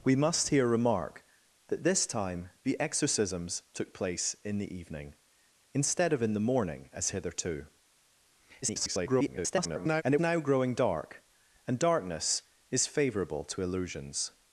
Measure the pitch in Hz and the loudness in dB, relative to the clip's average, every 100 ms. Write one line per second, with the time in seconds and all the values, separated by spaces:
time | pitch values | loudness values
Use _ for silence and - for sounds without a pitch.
0 | 131 131 151 170 - 143 123 117 120 101 | 4 4 4 2 2 4 4 4 4 2
1 | 78 - _ _ _ _ - - 151 190 | -2 -10 _ _ _ _ -6 0 2 2
2 | - 117 95 87 92 _ 131 - 151 - | 0 -2 -2 -4 -8 _ -4 -2 -2 0
3 | 147 - 98 90 87 - _ - 87 - | 0 2 0 -2 -6 -8 _ -8 -8 -4
4 | 95 87 - - 104 101 101 90 85 78 | -4 -2 -4 -4 -6 -6 -6 -8 -10 -10
5 | 73 - _ _ _ _ _ 131 143 - | -10 -16 _ _ _ _ _ -2 0 2
6 | 175 147 113 107 110 131 90 69 69 90 | 2 2 2 2 2 2 0 -4 -12 -6
7 | - 98 87 - 92 76 73 _ _ _ | -4 -2 -4 -4 -4 -6 -8 _ _ _
8 | _ _ _ _ _ - - 104 - 98 | _ _ _ _ _ -8 -6 -4 -2 -2
9 | 87 127 139 - 85 185 85 78 160 160 | 2 2 2 0 0 0 0 -2 0 0
10 | 127 147 165 170 139 135 127 123 117 80 | 2 2 2 2 2 2 2 2 2 2
11 | - - _ _ _ _ - 127 170 165 | -4 -16 _ _ _ _ -4 0 2 2
12 | 92 80 - - _ _ _ 127 - - | 0 -4 -2 -4 _ _ _ -2 0 0
13 | 139 104 85 73 76 - 92 92 90 78 | 0 0 -2 -4 -6 -4 -2 -2 -4 -6
14 | 69 69 - _ _ | -8 -8 -8 _ _